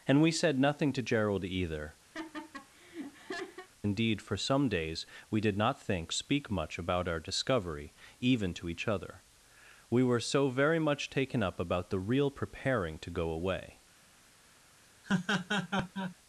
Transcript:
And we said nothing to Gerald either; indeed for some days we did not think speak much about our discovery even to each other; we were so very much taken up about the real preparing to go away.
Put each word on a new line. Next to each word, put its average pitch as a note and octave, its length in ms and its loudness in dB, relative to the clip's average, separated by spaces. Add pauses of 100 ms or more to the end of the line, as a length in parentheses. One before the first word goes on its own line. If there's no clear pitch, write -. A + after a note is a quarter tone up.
And C#3 140 8
we D#3+ 100 6
said D#3 280 2
nothing C#3+ 340 4
to B2+ 100 -2
Gerald G#2 420 2
either; D#2+ 500 -2 (1900)
indeed G#2+ 400 0
for - 160 -6
some C#3 320 2
days E2 360 -2 (240)
we A2 120 0
did G2+ 160 2
not A2+ 260 0
think F2 320 -4
speak - 400 -2
much E2 280 -2
about F2+ 300 0
our E2 120 -2
discovery F2 760 -4 (260)
even A#2 340 2
to - 140 -6
each F2 180 -6
other; G2 380 -4 (640)
we B2 160 4
were B2 160 4
so C#3 300 2
very C#3+ 280 2
much D3+ 300 0
taken C3+ 340 0
up F2+ 160 -2
about F2+ 300 -2
the F#2+ 120 0
real C3 300 2
preparing G2 680 -2
to - 120 -10
go E2+ 200 -2
away. E2+ 500 -4 (2500)